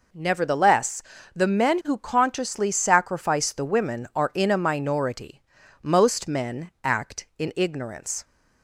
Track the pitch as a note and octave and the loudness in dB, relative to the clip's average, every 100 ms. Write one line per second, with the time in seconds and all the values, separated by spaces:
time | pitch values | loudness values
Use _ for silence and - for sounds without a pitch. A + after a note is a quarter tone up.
0 | _ E3 E3+ F3+ D#3 C#3+ G3 C3 - - | _ -6 -4 -2 0 4 6 4 2 -10
1 | - - - E3+ F#3 G3 B3 F4 D4 B3+ | -16 -20 -16 -2 0 4 2 2 -2 -6
2 | - B3 B3+ C4 B3 - G3+ G3 - F3+ | 0 2 2 0 -8 -4 -2 -2 4 4
3 | F3+ F3 - D3+ D3 - C#3 A3 F3 A#2 | 4 -4 0 0 -2 -4 -2 0 0 -6
4 | B2 D3+ D3+ F3+ G3 G3 E3+ D3 C#3+ D3 | -6 -2 -2 0 0 2 0 -2 -2 -2
5 | C3+ A#2+ - - _ _ - _ C#3+ F3 | -2 -6 -14 -20 _ _ -20 _ 2 4
6 | A3+ - - C#3 A#2+ B2 E3+ _ C3+ A2+ | 4 2 -4 -4 -4 -8 -12 _ -2 -2
7 | A2 - - - D#3 - F3+ D3+ A#2+ F2 | -2 -16 -18 -8 -6 -2 -2 -2 -10 -10
8 | - - - _ _ _ | -10 -10 -12 _ _ _